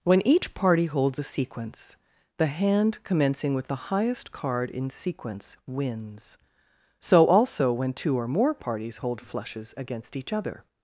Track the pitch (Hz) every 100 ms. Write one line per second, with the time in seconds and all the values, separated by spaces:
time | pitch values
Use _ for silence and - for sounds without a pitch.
0 | 175 185 220 330 - - 190 170 165 143
1 | 135 131 139 - 131 - 113 - - -
2 | _ _ _ - 156 156 202 202 214 -
3 | - 175 139 135 143 135 - 135 - 190
4 | 226 247 - - 139 123 123 - 135 -
5 | 185 170 120 101 - - - 131 139 113
6 | 110 104 - - _ _ _ _ _ _
7 | - 175 - 190 247 - 131 120 131 127
8 | 143 127 117 151 277 294 - 110 113 -
9 | 127 120 - 117 107 113 110 - 131 117
10 | - 135 - 214 180 - _ _